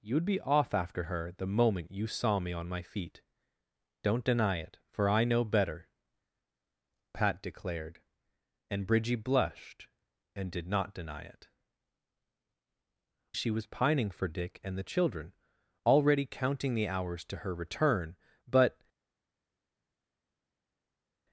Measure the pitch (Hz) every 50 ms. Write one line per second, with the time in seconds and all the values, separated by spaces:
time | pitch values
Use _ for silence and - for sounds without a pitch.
0 | - 104 120 156 170 196 202 185 - 135 143 151 139 - - 95 87 - - 92
1 | 85 80 87 85 82 87 87 - 95 95 101 113 120 113 101 90 80 - - 98
2 | 107 110 - - - 113 104 98 90 87 87 85 85 87 90 87 87 - - 104
3 | 87 85 _ - _ _ _ _ _ _ _ _ _ _ _ _ _ _ _ _
4 | - 101 110 123 - - 120 120 113 101 92 82 80 - - _ _ _ _ -
5 | 101 101 104 110 117 120 120 120 117 107 110 104 98 87 78 76 - _ _ _
6 | _ _ _ _ _ _ _ _ _ _ _ _ _ _ _ _ _ _ _ _
7 | _ _ - - 107 101 - - - 92 - - - 92 85 82 80 80 80 -
8 | _ _ _ _ _ _ _ _ _ _ _ _ _ _ 104 98 98 92 113 113
9 | 113 117 123 113 107 127 135 131 92 80 - - - - - _ - _ _ _
10 | _ _ _ _ _ _ _ 101 95 92 85 90 85 87 104 98 - - - 95
11 | 82 78 76 78 82 80 - _ - _ _ _ _ _ _ _ _ _ _ _
12 | _ _ _ _ _ _ _ _ _ _ _ _ _ _ _ _ _ _ _ _
13 | _ _ _ _ _ _ - - - 120 107 113 110 _ - - 127 139 160 143
14 | 113 101 - - 98 87 80 90 87 90 _ - - 95 92 95 95 - - 180
15 | 180 147 92 78 78 82 _ _ _ _ _ _ _ _ _ _ _ 117 131 151
16 | 143 147 147 143 139 - - - 123 135 143 - - 135 120 113 107 85 92 95
17 | 92 87 87 87 - - 98 87 - 98 87 87 85 - - - 156 147 120 92
18 | 82 82 90 _ _ _ _ _ _ - - 127 127 - _ _ _ _ _ _
19 | _ _ _ _ _ _ _ _ _ _ _ _ _ _ _ _ _ _ _ _
20 | _ _ _ _ _ _ _ _ _ _ _ _ _ _ _ _ _ _ _ _
21 | _ _ _ _ _ _